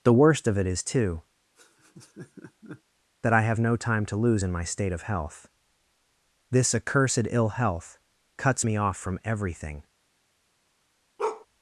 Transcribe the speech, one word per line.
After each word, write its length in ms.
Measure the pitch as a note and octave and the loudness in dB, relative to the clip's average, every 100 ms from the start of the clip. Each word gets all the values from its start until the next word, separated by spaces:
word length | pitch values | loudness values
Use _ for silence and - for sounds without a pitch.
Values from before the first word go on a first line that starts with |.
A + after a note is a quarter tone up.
The 100 | B2+ | 6
worst 340 | A#2 D3+ D3 A#2+ | 8 8 6 0
of 100 | G2 | 0
it 80 | |
is, 180 | F#2 F2+ | 0 -2
too, 380 | - C#3 G2+ E2 _ _ _ _ _ _ _ - - - - - - _ - D#3 _ _ _ _ | -2 0 0 -2 _ _ _ _ _ _ _ -20 -20 -20 -20 -20 -20 _ -20 -20 _ _ _ _
that 120 | A#2+ | 2
I 100 | A2+ | 2
have 180 | A2 A2 | 2 0
no 180 | A#2 A#2 | 0 0
time 300 | - G#2+ G#2 | 0 -2 -2
to 100 | G2+ | 0
lose 280 | A#2+ A2 | 0 2
in 100 | F#2+ | 0
my 100 | F2 | -4
state 300 | F2 - G2+ | -6 -4 -4
of 100 | F2 | -4
health. 460 | - G2 D2 - - _ _ _ _ _ _ _ _ _ _ | -4 -6 -6 -12 -20 _ _ _ _ _ _ _ _ _ _
This 220 | B2+ A#2+ | 0 2
accursed 540 | A2+ - C#3+ C3 - A2 | -2 0 0 2 0 0
ill 200 | A#2+ A2 | 0 0
health 500 | A2+ A#2 E2+ - - _ _ _ - | 0 -2 -2 -10 -20 _ _ _ -2
cuts 280 | C#3 B2 | -2 0
me 140 | A2+ G#2+ | -2 0
off 220 | G2+ F2+ | -2 -4
from 200 | - F#2 | -8 -6
everything. 600 | - A2 G2 D#2+ D2+ D2 - _ _ _ _ _ _ _ _ _ _ _ _ _ A4+ G#4+ - _ | -6 -4 -6 -8 -12 -14 -18 _ _ _ _ _ _ _ _ _ _ _ _ _ -8 -8 -20 _